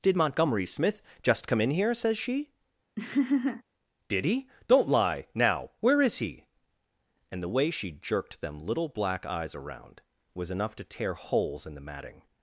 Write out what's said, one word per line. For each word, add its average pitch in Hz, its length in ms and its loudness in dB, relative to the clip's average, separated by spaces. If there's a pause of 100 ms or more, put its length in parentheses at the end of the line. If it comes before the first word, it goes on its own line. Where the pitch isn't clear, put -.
"Did 190 140 4
Montgomery 147 500 2
Smith 170 380 0 (180)
just - 260 2
come 110 140 4
in 117 80 4
here?" 196 240 2
says 226 240 0
she. 269 320 -4 (1600)
"Did 95 160 0
he? 247 240 0 (200)
Don't 262 200 6
lie, 98 460 2
now! 110 460 2
Where 277 200 4
is 269 200 2
he?" 135 260 -6 (840)
and 92 100 -6
the 87 60 -4
way 135 240 0
she 95 180 -6
jerked - 520 -4
them 76 180 -8
little 127 280 -4
black 98 380 -4
eyes 82 300 -6
around 67 460 -14 (340)
was 87 160 -4
enough 101 240 -4
to 107 80 -12
tear 95 300 -6
holes 85 520 -4
in 78 80 -12
the 71 60 -12
matting. 71 420 -14 (220)